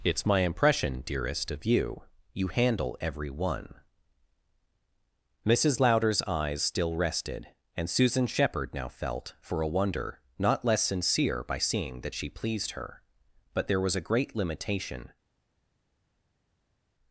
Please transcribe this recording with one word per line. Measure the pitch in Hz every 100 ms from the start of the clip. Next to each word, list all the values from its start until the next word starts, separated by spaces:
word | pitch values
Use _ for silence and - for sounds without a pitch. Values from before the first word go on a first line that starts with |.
"It's | 90 -
my | 104 98
impression, | 90 82 147 147 71 64
dearest, | - 69 62 71 -
of | 73
you. | 107 113 58 55 - - _
You | - 95
handle | - 123 117 65 -
every | 82 73 73
one." | 69 90 60 - - _ _ _ _ _ _ _ _ _ _ _ _ _ _ _ _
Missus | 104 120 156 131
Lowder's | 127 113 110 104
eyes | - 82 76 73
still | - - 85
rested, | 82 85 - - 58 58 _ _
and | - 85
Susan | - 127 131 123
Shepherd | - 139 - 65
now | 67 64
felt, | - 67 62 - -
for | - 85
a | 78
wonder, | 85 101 67 53 - _ -
not | 101 131
less | 117 107
sincere | - 92 85 - 127 60
by | 60 67
seeing | - 107 73 64
that | 73
she | - 71
pleased | - 117 110 -
her. | - 58 - _ _ _ - _
But | - -
there | 95
was | 95 87
a |
great | - 117 -
limitation. | 110 90 80 - 98 - 65 58 _ _ _ _ _ _ _ _ _ _ _ _ _ _ _ _ _ _ _ _